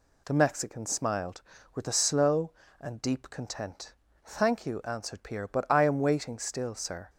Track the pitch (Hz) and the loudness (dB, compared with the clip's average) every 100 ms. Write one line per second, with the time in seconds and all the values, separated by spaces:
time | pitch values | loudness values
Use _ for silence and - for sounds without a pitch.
0 | _ _ - 143 147 - 120 123 107 - | _ _ 0 4 4 4 -8 -8 -6 -2
1 | 117 104 90 - _ - - - 127 - | 0 0 -2 -8 _ -20 -10 -8 -2 0
2 | - 143 143 156 165 _ - _ 120 117 | 2 4 4 4 0 _ -20 _ -12 -6
3 | 127 127 - - 120 - 101 - - _ | -2 -4 -6 -12 -10 -8 -8 -10 -18 _
4 | _ _ - - 220 240 147 110 117 117 | _ _ -18 0 2 2 -4 -6 -6 -6
5 | - 107 - 107 101 127 - 147 147 139 | -8 -12 -10 -8 -2 -2 4 6 6 4
6 | 143 147 - 113 - - 123 107 - 87 | 2 2 -2 -8 -6 -4 -6 -6 -8 -8
7 | 98 | -10